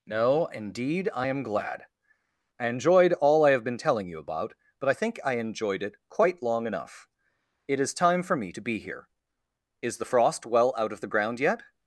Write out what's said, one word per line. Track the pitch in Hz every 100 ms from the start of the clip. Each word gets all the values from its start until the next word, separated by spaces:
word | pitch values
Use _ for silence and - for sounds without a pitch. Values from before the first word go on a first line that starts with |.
| -
"No, | 107 120 147 170
indeed, | 113 104 101 131 170 185
I | 123 131
am | 139
glad. | 117 104 92 - - _ _ _ _ _ _ _
I | 120
enjoyed | 123 139 180 180
all | - 143 156
I | 147
have | 135
been | 117 120
telling | 156 117 92
you | 80
about, | 78 80 90 - _ _
but | 135
I |
think | 131 220 -
I | 139 120
enjoyed | 113 101 107 95
it | 101 _ _
quite | - 185 175
long | 120 117 117
enough. | 98 - - _ _ _ _ _ _ -
It | 135
is | 135
time | - 175 180
for | 180 165
me | 95
to | 110
be | 113 107
here. | 85 64 _ _ _ _ _ _ _ _
Is | 120 -
the | 110
frost | 123 123 165 120
well | 117 123 123
out | 110
of | 104
the | 107
ground | 107 107 120
yet?" | 151 233 - _